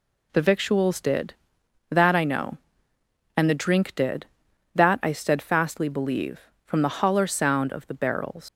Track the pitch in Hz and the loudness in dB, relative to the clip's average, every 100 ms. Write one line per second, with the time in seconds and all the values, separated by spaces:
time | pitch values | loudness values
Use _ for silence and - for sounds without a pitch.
0 | _ _ _ 160 165 196 - 196 185 175 | _ _ _ 0 2 0 2 2 2 0
1 | 143 135 - _ _ _ _ _ _ 160 | -2 -2 -4 _ _ _ _ _ _ 4
2 | 175 180 151 131 - - _ _ _ _ | 4 4 0 -2 -6 -12 _ _ _ _
3 | _ _ _ - 160 147 - 185 190 - | _ _ _ 0 2 0 0 0 0 -2
4 | 131 - - _ _ _ _ - 170 196 | -4 -4 -12 _ _ _ _ 4 4 4
5 | 160 151 - 147 - 165 165 - 151 139 | -2 -2 -2 -2 0 -2 -2 -4 -4 -2
6 | 135 123 69 - _ _ _ 160 143 - | -4 -4 -6 -10 _ _ _ 0 0 0
7 | 196 196 196 - 147 139 135 - - 135 | 0 0 -2 0 0 0 -2 -8 -12 -6
8 | 131 - - 170 - | -4 -4 -8 -12 -18